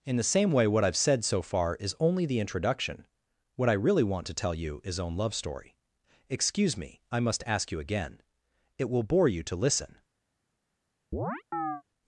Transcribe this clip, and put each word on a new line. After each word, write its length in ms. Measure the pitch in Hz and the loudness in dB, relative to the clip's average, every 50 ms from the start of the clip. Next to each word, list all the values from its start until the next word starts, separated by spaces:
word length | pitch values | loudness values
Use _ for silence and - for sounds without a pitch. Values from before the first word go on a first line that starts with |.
| _ | _
In 120 | 139 127 | 0 0
the 80 | 120 110 | 0 0
same 280 | - - 190 208 202 | 2 2 4 4 6
way 140 | 151 127 113 | 6 6 6
what 180 | 104 104 110 101 | 6 6 4 4
I've 120 | 92 85 | 4 2
said 260 | - - 151 139 123 107 | 2 2 2 2 2 2
so 200 | - 113 95 85 | 0 0 -2 -2
far 320 | - - 92 87 85 85 | 0 0 0 0 0 -2
is 200 | - 101 98 - _ | -2 -4 -6 -2 _
only 240 | 160 165 185 185 175 | 0 2 2 0 0
the 160 | 143 127 113 | 0 0 -2
introduction; 680 | 104 98 - 90 82 113 135 - - - - - - _ _ _ _ _ _ _ _ _ _ | -2 -2 -4 -2 -2 -2 -2 -2 -6 -8 -8 -12 -16 _ _ _ _ _ _ _ _ _ _
what 120 | - 127 123 | 0 2 2
I 60 | 107 | 2
really 280 | 98 104 165 208 175 | 4 4 2 4 4
want 240 | 120 98 98 90 78 - | 2 2 0 -4 -4 -6
to 60 | 80 | -6
tell 200 | - - 90 82 | -4 -2 -2 -2
you 260 | 80 82 78 73 - | -2 -4 -6 -6 -6
is 160 | _ 95 87 95 | _ -6 -6 -4
own 200 | 90 85 82 87 | -4 -4 -2 -2
love 160 | 110 110 - | -2 -2 -4
story. 420 | - - 78 69 65 - - _ _ _ _ _ _ _ _ _ _ _ _ | -6 -6 -6 -8 -8 -12 -16 _ _ _ _ _ _ _ _ _ _ _ _
Excuse 480 | 135 - - - - 202 208 180 - 101 | -4 -2 -2 -2 2 2 2 2 2 -2
me, 240 | 78 65 - _ _ _ | -8 -10 -14 _ _ _
I 80 | 123 120 | -2 0
must 240 | 120 117 107 - - | 0 0 0 -2 -2
ask 240 | 113 107 98 - - | -2 -2 -2 -2 -4
you 100 | - 80 | -6 -8
again; 420 | 73 80 104 104 85 65 53 - _ _ _ _ _ _ _ _ _ _ _ - | -4 -2 -2 -2 -2 -6 -10 -16 _ _ _ _ _ _ _ _ _ _ _ -6
it 100 | 135 110 | -4 0
will 140 | 123 123 | 0 -2
bore 280 | 113 101 156 190 180 135 | 0 2 2 4 4 4
you 140 | 92 85 | 2 0
to 140 | 78 - 92 | -4 -6 -4
listen?" 420 | 87 110 143 - - 82 - - _ _ _ _ _ _ _ _ _ _ _ _ _ _ _ _ _ _ _ _ _ _ _ - 151 - - 240 349 _ _ - 831 807 762 370 - _ _ _ _ _ | 0 0 0 0 0 -4 -8 -16 _ _ _ _ _ _ _ _ _ _ _ _ _ _ _ _ _ _ _ _ _ _ _ -6 -4 -4 -4 -6 -8 _ _ -6 -4 -4 -4 -4 -6 _ _ _ _ _